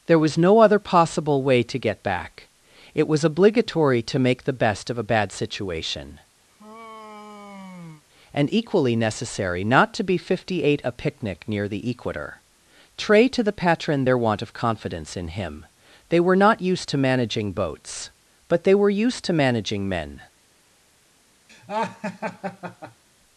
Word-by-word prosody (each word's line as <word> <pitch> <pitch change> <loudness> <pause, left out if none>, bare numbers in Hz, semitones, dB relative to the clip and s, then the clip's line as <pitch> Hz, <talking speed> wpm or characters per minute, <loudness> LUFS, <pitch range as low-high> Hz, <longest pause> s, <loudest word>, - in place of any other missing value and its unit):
There 165 -1 +6
was 155 -1 +1
no 190 +7 +7
other 210 -2 +8
possible 165 -7 +2
way 130 -3 +4
to - - -7
get - - -4
back. - - -6 0.4
It 155 0 +1
was 155 +1 0
obligatory 165 - +3
to 115 +5 -3
make 125 -1 +1
the 140 -4 -4
best 110 -2 -1
of 125 - -5
a 115 -3 -6
bad 105 -5 +1
situation, - - -7 2.1
and 145 +2 0
equally 185 - +1
necessary 110 -5 -3
not 135 - +4
to 225 - -3
be 185 -2 0
fifty 180 +2 -5
eight 145 -5 +1
A 125 - -3
PICNIC 120 - -8
NEAR 105 -1 -3
THE 105 +3 -8
EQUATOR. 120 0 -8 0.5
tray 215 +4 +5
to 245 -1 -2
the 210 - 0
Patron 165 -7 0
their 130 0 +3
want 110 -2 -1
of 115 - -11
confidence 100 -9 -5
in 90 -3 -8
him. 80 -3 -10 0.4
They 170 - +4
were 185 +2 +4
not 205 0 +5
used 185 -1 -2
to 145 - -1
managing 120 -6 0
boats - - -7 0.4
but 170 0 +1
they 195 +1 +6
were 205 0 +4
used 220 +5 -1
to 190 - -1
managing 115 - 0
men. 75 -7 -7
140 Hz, 145 wpm, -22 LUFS, 110-180 Hz, 2.1 s, other